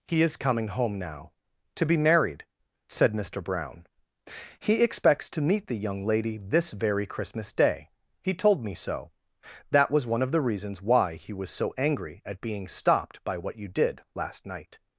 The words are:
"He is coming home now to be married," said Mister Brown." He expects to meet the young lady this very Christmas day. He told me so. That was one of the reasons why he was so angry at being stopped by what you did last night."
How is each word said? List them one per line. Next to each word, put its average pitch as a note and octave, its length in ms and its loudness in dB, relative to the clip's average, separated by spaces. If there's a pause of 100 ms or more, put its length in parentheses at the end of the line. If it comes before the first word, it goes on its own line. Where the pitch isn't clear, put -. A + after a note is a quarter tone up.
"He D#3+ 160 4
is D#3 120 2
coming A#2 340 0
home G#2 280 -2
now D#2+ 360 -10 (420)
to E3+ 100 0
be D#3+ 100 2
married," D3+ 500 2 (440)
said A#2 240 4
Mister G#2 260 -4
Brown." F2 460 -6 (720)
He A3+ 220 2
expects - 480 2
to D3 160 0
meet G3 220 0
the A#2 100 -2
young G2 300 -2
lady A2 320 0
this B2+ 320 0
very G#2 340 0
Christmas - 480 -8
day. F2+ 380 2 (320)
He F#3 100 -2
told F3+ 320 2
me G2+ 80 -4
so. D#2 400 -6 (600)
That C#3+ 200 4
was C#3 140 2
one A#2 160 0
of C3 100 0
the D#3 100 2
reasons G2+ 400 -4
why G2 340 4
he G#2 180 -12
was F#2+ 160 -6
so - 260 -2
angry G#2+ 480 -2
at G2+ 160 -10
being G#2 260 -6
stopped - 600 0
by F#2+ 100 -2
what F#2 220 -6
you G2+ 100 -8
did F#2+ 340 0 (120)
last D#2+ 320 -8
night." F#2 320 -12 (200)